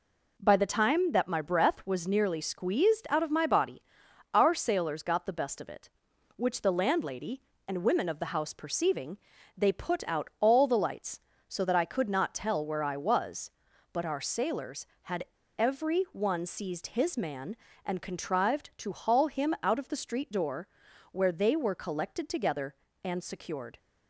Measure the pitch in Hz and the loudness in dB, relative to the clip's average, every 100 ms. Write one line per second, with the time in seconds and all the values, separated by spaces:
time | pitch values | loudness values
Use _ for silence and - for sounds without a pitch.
0 | _ _ _ _ 202 196 190 - 214 330 | _ _ _ _ 4 4 4 2 2 4
1 | 370 208 175 165 151 175 220 - - 185 | 2 2 0 -4 0 4 4 2 -4 -4
2 | 170 208 202 165 - - 180 214 403 440 | 0 0 0 -2 -6 -6 -4 2 4 2
3 | - 311 311 311 320 185 123 127 _ _ | 0 -2 0 0 4 2 2 -6 _ _
4 | _ - _ 208 285 349 - 196 165 156 | _ -20 _ 6 6 4 0 2 0 -2
5 | - 175 - 160 139 - - - - _ | 0 0 0 -4 -6 -6 -12 -14 -18 _
6 | _ _ _ - 240 - 202 180 202 339 | _ _ _ -2 -2 2 2 2 2 2
7 | 156 127 147 262 _ _ - 185 190 330 | -2 -8 -8 -10 _ _ -6 0 2 2
8 | 180 156 151 165 156 - 147 - 349 190 | 0 -4 -2 -2 -4 -8 -8 0 0 0
9 | 135 196 _ - - - 202 185 - 339 | -4 -10 _ -20 -20 0 0 0 -2 -2
10 | - 160 - _ 214 240 277 233 156 135 | 0 -4 -4 _ 4 6 4 2 0 -4
11 | - - _ _ _ - 185 180 165 - | -12 -16 _ _ _ -4 2 2 0 -2
12 | 214 190 175 - 208 175 151 151 147 143 | 0 0 -2 -4 -2 -2 -2 -2 -2 -2
13 | 156 226 95 90 - _ _ _ _ 175 | 0 0 -2 -10 -14 _ _ _ _ -6
14 | 165 143 - - 294 214 131 143 - _ | -4 -6 -6 -4 -2 -4 -6 -12 -16 _
15 | - 175 - _ _ - 233 269 311 339 | -8 -8 -8 _ _ 0 0 0 -2 0
16 | 370 196 202 175 180 - 190 180 - 226 | -2 -2 -2 0 -4 -6 -8 -8 -6 0
17 | 339 - 170 135 135 226 - - - 190 | 0 0 -4 -6 -10 -12 -16 -10 -6 -4
18 | - 180 - 185 202 285 - - 214 - | -4 -8 -2 2 2 0 -6 -10 -10 -6
19 | - 240 302 262 294 320 185 233 269 285 | 2 4 4 0 -2 0 0 0 -2 -8
20 | - 240 285 208 151 135 190 _ - - | -4 -6 -2 -2 -2 -4 -10 _ -20 -20
21 | - 180 190 165 208 320 240 180 - 151 | -12 0 0 4 2 2 0 -2 -4 -4
22 | 175 - 330 330 185 143 139 _ _ _ | -4 -6 -6 -2 0 0 -4 _ _ _
23 | 185 180 - - - 147 120 - _ _ | -6 -6 -6 -12 -8 -8 -8 -16 _ _